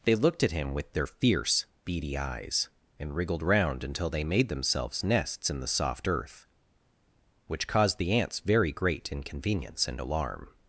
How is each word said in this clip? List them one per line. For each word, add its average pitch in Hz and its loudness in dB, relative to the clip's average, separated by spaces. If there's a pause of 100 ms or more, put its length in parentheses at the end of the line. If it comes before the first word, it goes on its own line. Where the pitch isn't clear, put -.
They 113 6
looked 139 2
at 107 2
him 73 -2
with 73 -4
their 73 0
fierce, - 2 (200)
beady 76 -4
eyes, 65 -4 (300)
and 73 -6
wriggled 85 -2
round 82 4
until 73 -2
they 76 -2
made 98 2
themselves 67 -4
nests - 0
in 71 -4
the 64 -6
soft - -2
earth, - -4 (1000)
which - -6
caused 107 4
the 90 0
ants 113 0
very 101 2
great 82 -2
inconvenience 71 -4
and 62 -6
alarm. 64 -4 (140)